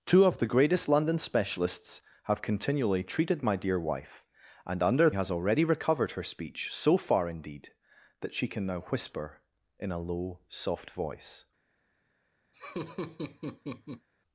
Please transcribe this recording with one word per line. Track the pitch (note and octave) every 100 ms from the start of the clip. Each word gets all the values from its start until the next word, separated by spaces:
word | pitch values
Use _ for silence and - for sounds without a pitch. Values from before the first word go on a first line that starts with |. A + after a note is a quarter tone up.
Two | - F#3
of | F#3+ -
the | A2+
greatest | A#2+ D3+ E3+ -
London | D3 D#3 E3
specialists | - A#2 F#2+ - F2 - - - _ _
have | - G#2
continually | - G#2 - D3 A2+ F#2
treated | F#2+ - E3 E3
my | B2 G2
dear | F#2+ F#2
wife, | D#2+ C#2 C#2+ - _ _ - - -
and | F2+
under | F2+ C3 E3
has | G2 F#2+
already | F2 F#2 A#2+
recovered | D#3+ D#3 - D3+ G#2+
her | -
speech | - - D#2+ - -
so | - D3 F3+
far, | - G#2 F2
indeed, | E2 D#2 C#2+ - _ _ _ _ _
that | -
she | - B2
can | A2 F#2+
now | F2+
whisper | - C3 - - D2+ - _ _ _ _
in | G2
a | E2+
low, | E2+ F2 F2+ F2 _
soft | - - F2 -
voice. | - D#2+ - - - - _ _ _ _ _ _ _ _ _ _ - - F#3 D#3+ - E3 - D3+ - D3 - - - - A#2+ _ _ _